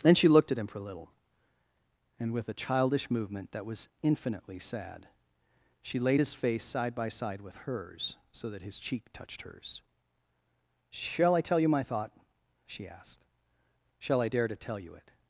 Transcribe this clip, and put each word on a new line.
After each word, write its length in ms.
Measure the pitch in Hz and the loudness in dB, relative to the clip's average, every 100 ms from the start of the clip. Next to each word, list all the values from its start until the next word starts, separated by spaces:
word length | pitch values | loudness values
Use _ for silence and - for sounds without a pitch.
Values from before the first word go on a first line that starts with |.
Then 140 | 156 | 8
she 120 | 175 170 | 8 10
looked 240 | 151 - | 8 6
at 60 | 127 | -4
him 100 | 101 | -4
for 120 | 104 | -8
a 40 | |
little, 280 | 101 90 82 _ _ _ _ _ _ _ _ _ _ _ | -10 -10 -14 _ _ _ _ _ _ _ _ _ _ _
and 120 | 113 | -4
with 180 | 117 110 | -4 -4
a 40 | |
childish 580 | - - 131 131 139 - | -8 0 2 4 2 0
movement 400 | 120 101 101 95 | -2 -2 -6 -8
that 140 | 107 | -8
was 240 | 104 107 - _ | -6 -8 -10 _
infinitely 580 | 151 151 127 104 - 92 | 0 2 0 -6 -10 -10
sad 480 | - 113 90 87 - _ _ _ _ _ _ _ | -8 -8 -8 -14 -18 _ _ _ _ _ _ _
she 140 | - 127 | -8 -2
laid 240 | 123 139 | 2 4
his 140 | 143 | 2
face 320 | - 123 113 | 0 -2 0
side 280 | - 131 120 | -4 -4 -4
by 140 | 120 113 | -4 -6
side 340 | - 113 98 | -4 -6 -6
with 140 | 98 - | -12 -12
hers 580 | - 120 87 85 - - _ | -8 -6 -8 -8 -10 -10 _
so 160 | - 117 | -10 -8
that 140 | 101 | -8
his 180 | 95 - | -10 -10
cheek 220 | - 123 - | -6 -6 -8
touched 300 | - 87 - | -18 -14 -14
hers. 380 | - - - - _ _ _ _ _ _ _ _ _ _ _ | -14 -14 -14 -14 _ _ _ _ _ _ _ _ _ _ _
"Shall 460 | - - - 175 | -12 -8 2 4
I 60 | 175 | 4
tell 200 | - 170 | 4 4
you 80 | 160 | 4
my 160 | 147 | 4
thought?" 260 | 131 113 107 _ _ _ _ _ - | 0 -4 -6 _ _ _ _ _ -16
she 180 | - | -12
asked. 380 | 92 85 - - _ _ _ _ _ _ _ _ | -12 -14 -18 -20 _ _ _ _ _ _ _ _
"Shall 240 | - 131 | 0 2
I 60 | |
dare 240 | 113 123 117 | 4 2 0
to 80 | 104 | -2
tell 240 | - 104 | -6 -8
you 140 | 85 | -10
it?" 180 | 85 _ _ | -18 _ _